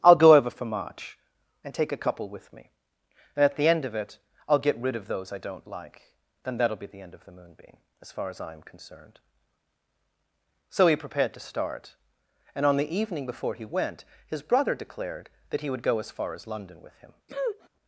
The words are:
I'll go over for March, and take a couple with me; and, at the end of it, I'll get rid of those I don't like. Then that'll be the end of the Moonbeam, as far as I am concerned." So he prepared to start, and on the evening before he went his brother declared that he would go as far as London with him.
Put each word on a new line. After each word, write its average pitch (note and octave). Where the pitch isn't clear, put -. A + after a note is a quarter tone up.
I'll F3
go D#3+
over B2+
for -
March, G#2
and C#3
take D#3
a C#3
couple A#2
with G2
me; -
and, C#3+
at C#3+
the D3
end D#3+
of A2
it, G#2+
I'll D3+
get C#3
rid B2
of G#2
those F#2+
I G2+
don't F#2+
like. F2
Then B2
that'll A2
be G2+
the G2
end F2+
of F2
the F#2
Moonbeam, F2
as -
far G2
as F#2
I E2
am D#2+
concerned." -
So F#3+
he D#3
prepared C#3
to -
start, E2
and C#3+
on C#3+
the D3
evening F#3
before B2
he G#2+
went B2+
his D3+
brother A#3+
declared F#2
that D3
he D3
would B2
go A#2+
as G#2+
far F#2
as F2
London F#2+
with -
him. -